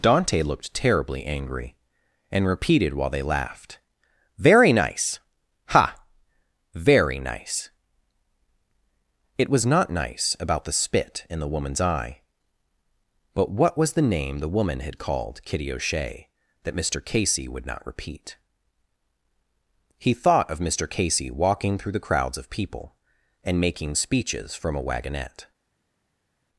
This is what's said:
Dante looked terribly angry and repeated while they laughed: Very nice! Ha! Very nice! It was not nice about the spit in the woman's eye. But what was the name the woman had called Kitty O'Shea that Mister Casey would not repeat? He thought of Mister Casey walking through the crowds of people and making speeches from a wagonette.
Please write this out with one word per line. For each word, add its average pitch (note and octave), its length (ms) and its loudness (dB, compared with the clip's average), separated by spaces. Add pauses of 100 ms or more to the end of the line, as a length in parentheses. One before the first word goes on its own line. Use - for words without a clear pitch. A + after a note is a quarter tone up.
Dante B2 400 4
looked D2 320 -4
terribly C#2 520 0
angry C2 500 -6 (560)
and G2 160 2
repeated F#2 480 2
while C2+ 160 -2
they C2+ 100 -4
laughed: C#2 580 -6 (600)
Very F3+ 340 8
nice! - 460 0 (480)
Ha! - 280 4 (800)
Very E2+ 460 4
nice! - 500 -8 (1700)
It B2+ 120 2
was B2 160 4
not D3+ 260 4
nice C2 480 -2
about D#2+ 260 -2
the - 60 -6
spit - 580 -2
in E2 100 -6
the D2 80 -2
woman's C#2+ 340 -4
eye. C#2+ 400 -2 (1120)
But F2+ 180 0
what C3+ 260 2
was D#3 160 0
the D#3+ 80 2
name D2 380 0
the D#2+ 180 -2
woman E2+ 220 0
had C#2+ 180 -10
called B1 480 -6
Kitty D2 260 -6
O'Shea C2 580 -6 (340)
that E2 120 -6
Mister D#2+ 240 -2
Casey F2+ 480 -2
would B1 200 -10
not - 180 -10
repeat? - 520 -12 (1600)
He B2 160 2
thought E3 360 4
of D#2 120 -4
Mister - 260 0
Casey D#2 420 -2
walking G2 480 0
through G2+ 140 -6
the G2+ 140 -4
crowds C2 320 0
of - 120 -14
people - 460 -8 (480)
and F2+ 160 0
making D#2+ 360 -2
speeches - 600 -4
from D2+ 220 -4
a C2 40 -4
wagonette. C2 680 -6 (1120)